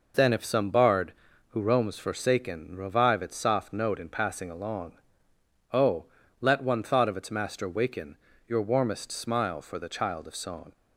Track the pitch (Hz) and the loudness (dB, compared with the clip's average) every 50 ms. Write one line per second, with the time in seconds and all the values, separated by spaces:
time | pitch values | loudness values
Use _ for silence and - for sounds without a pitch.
0 | _ _ _ - 135 127 113 110 - - - 113 104 98 92 120 127 117 98 95 | _ _ _ 4 6 6 4 2 -2 -2 0 0 0 2 4 6 6 8 6 4
1 | 90 80 - _ _ _ _ _ _ _ - 113 101 107 120 127 113 104 92 - | 0 -4 -8 _ _ _ _ _ _ _ -6 -2 2 4 4 4 2 0 -4 -6
2 | - 98 92 - - 127 127 123 127 98 87 80 78 80 87 92 95 98 92 117 | -6 -6 -6 -2 2 2 2 2 0 -4 -10 -10 -10 -12 -10 -8 -8 -2 2 4
3 | 123 123 110 95 90 - - - - 117 107 98 - - - 104 113 110 95 98 | 4 4 4 2 -2 -8 -10 -2 0 2 2 2 -2 -4 -4 -2 -2 -2 -2 -4
4 | 85 80 - - 110 101 - - 95 87 82 85 98 110 110 98 87 80 76 _ | -6 -10 -4 -4 -4 -4 -4 -6 -10 -10 -8 -8 -8 -6 -6 -6 -8 -10 -14 _
5 | _ _ _ _ _ _ _ _ _ _ _ _ _ _ - 127 139 123 90 80 | _ _ _ _ _ _ _ _ _ _ _ _ _ _ 2 4 4 4 2 0
6 | - _ _ _ _ _ _ _ 120 131 139 - 139 131 123 113 101 - 135 127 | -8 _ _ _ _ _ _ _ 2 2 2 4 2 0 0 0 0 2 2 4
7 | 120 107 98 92 - - 110 107 104 - - - 104 92 85 104 120 123 - 98 | 4 2 0 -6 -8 -6 -4 -4 -4 -4 -6 -8 -8 -4 0 0 -2 0 -2 -8
8 | 80 73 73 _ _ _ _ _ _ _ 117 113 104 104 123 135 131 110 98 - | -10 -12 -16 _ _ _ _ _ _ _ -2 -2 0 2 2 2 2 0 -2 -6
9 | - - - - - 117 117 120 113 95 82 76 - - - 85 85 85 - - | -8 -12 -12 -10 -4 -2 -2 0 0 -2 -4 -8 -10 -10 -10 -10 -8 -8 -4 -4
10 | 117 98 87 80 78 80 - - - 95 87 80 73 76 _ _ _ _ _ | -4 -4 -4 -8 -10 -12 -12 -10 -10 -10 -10 -12 -14 -18 _ _ _ _ _